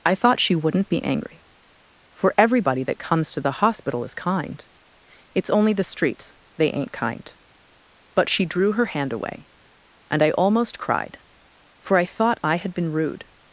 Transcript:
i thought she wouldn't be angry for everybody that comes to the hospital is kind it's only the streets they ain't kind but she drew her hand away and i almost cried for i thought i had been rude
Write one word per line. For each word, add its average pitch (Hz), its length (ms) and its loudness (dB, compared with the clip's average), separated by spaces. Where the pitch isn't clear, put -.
i 180 100 4
thought 247 240 4
she - 160 2
wouldn't 160 340 0
be - 140 0
angry - 420 -4
for - 260 0
everybody 196 460 4
that - 160 -4
comes 160 320 0
to 147 100 -6
the 139 100 0
hospital 139 520 -2
is - 120 -10
kind 175 500 -4
it's 180 140 -2
only 214 240 4
the 190 100 -2
streets - 500 -4
they 160 140 2
ain't - 200 -4
kind - 400 -6
but - 120 4
she - 180 0
drew 190 280 0
her 226 120 0
hand 139 280 -4
away - 340 -8
and 156 140 2
i 156 80 4
almost 214 480 0
cried - 400 -4
for - 180 2
i 175 80 4
thought 226 380 0
i 160 140 0
had 175 160 -6
been 170 180 -2
rude 156 340 -4